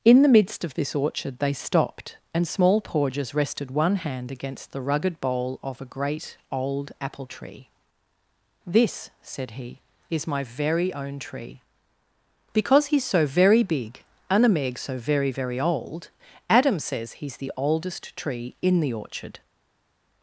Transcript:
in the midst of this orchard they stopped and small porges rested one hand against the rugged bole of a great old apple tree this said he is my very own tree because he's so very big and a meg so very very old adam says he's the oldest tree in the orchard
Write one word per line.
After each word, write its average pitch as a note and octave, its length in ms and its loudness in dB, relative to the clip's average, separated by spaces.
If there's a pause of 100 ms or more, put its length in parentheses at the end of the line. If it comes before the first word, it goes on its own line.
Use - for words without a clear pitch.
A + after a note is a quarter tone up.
in B3 200 10
the D4 40 6
midst A3 360 6
of D#3 100 -6
this - 220 -4
orchard C3+ 420 -2
they C#3+ 160 0
stopped - 640 -2 (160)
and E3+ 140 0
small F#3+ 340 2
porges C#3 540 -2
rested C#3+ 340 -2
one D#3 280 2
hand B2+ 340 -6
against C3+ 400 -10
the C#3 100 -6
rugged D3+ 400 -2
bole B2+ 400 -2
of C3+ 180 -8
a C#3 60 -10
great C#3 520 -6 (140)
old C#3 480 -4
apple C3+ 280 -8
tree - 420 -16 (960)
this G#3 460 2 (100)
said B2+ 300 -10
he B2 280 -12 (300)
is D#3+ 160 -2
my C#3 180 -2
very D3+ 480 -2
own C#3 280 -8
tree B2 420 -12 (920)
because C4+ 360 4
he's C#4+ 180 0
so D#3+ 220 2
very F#3 340 6
big C3+ 420 -4 (260)
and G#3 140 4
a A#3+ 60 6
meg C#3 300 0
so C3 180 -6
very C#3 340 0
very B2+ 280 -4
old C#3+ 500 -2 (400)
adam A#3 300 4
says A#2+ 340 -8
he's - 240 -10
the C3+ 180 -8
oldest D#3+ 600 -4
tree A#2+ 480 -8
in F#3 160 4
the C#3+ 140 0
orchard - 480 -10 (840)